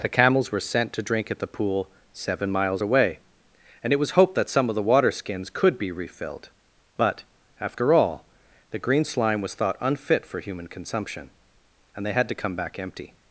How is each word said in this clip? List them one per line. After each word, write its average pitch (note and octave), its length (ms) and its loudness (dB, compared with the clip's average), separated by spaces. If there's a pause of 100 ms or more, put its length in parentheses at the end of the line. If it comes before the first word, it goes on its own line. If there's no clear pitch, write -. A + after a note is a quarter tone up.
The A2 80 -4
camels B2+ 420 4
were G2+ 80 -2
sent A#2 340 -2
to G#2+ 100 -4
drink A2 280 -2
at - 80 -6
the G2 80 -4
pool G2 420 -2 (220)
seven G2 400 -4
miles F#2+ 320 0
away, G#2+ 380 2 (640)
and A#2+ 100 2
it C#3 60 2
was D3 120 0
hoped F#3 240 6
that G#2 140 0
some B2+ 200 2
of G#2+ 60 -2
the G#2+ 80 0
water A#2+ 280 4
skins F#2+ 380 -8
could - 280 2
be F#2+ 140 -6
refilled; E2 580 -10 (480)
but, G#2+ 280 0 (360)
after A#2+ 320 0
all, F#2+ 320 2 (460)
the G#2+ 80 -6
green C#3+ 260 2
slime A2 360 0
was G2 140 -6
thought G2 260 -2
unfit C#3 440 0
for - 140 -8
human E2+ 300 -10
consumption, F#2 600 -8 (640)
and G2+ 100 -8
they G#2 80 -4
had A#2 160 2
to - 60 -4
come F#2+ 200 -4
back F2 240 -8
empty. F#2 360 -10 (160)